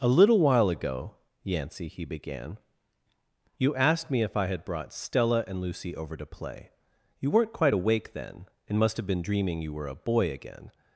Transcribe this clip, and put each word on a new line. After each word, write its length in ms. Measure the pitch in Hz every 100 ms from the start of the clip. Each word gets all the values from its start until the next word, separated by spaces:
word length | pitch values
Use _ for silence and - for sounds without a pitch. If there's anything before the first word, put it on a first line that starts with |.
"A 40 | 123
little 320 | 135 208 220
while 280 | 151 123 101
ago, 440 | 82 69 65 82 - _ _
Yancey," 440 | 98 85 73 - 82
he 180 | -
began, 520 | 76 76 - 67 65 101 _ _ _ _ _ _ _ _ _ _
"you 160 | 131
asked 340 | 135 135 165 -
me 140 | 127
if 120 | 107
I 120 | 107 95
had 180 | 90
brought 260 | 87 82 71
Stella 520 | - - 131 117 117
and 160 | 110 92
Lucy 340 | 90 85 90
over 220 | 78 78 76
to 80 |
play. 460 | 73 - 73 62 - _ _ _ _ _
You 100 | 135
weren't 240 | 208 226
quite 220 | - 156
awake 400 | 101 98 113 -
then, 340 | - 55 50 90 _ _
and 100 | 107
must 180 | 110 -
have 100 | 95
been 160 | 90
dreaming 400 | 90 101 95 82
you 100 | 78
were 140 | 76 71
a 80 |
boy 360 | 67 - 117 87
again. 400 | 67 - - - _ _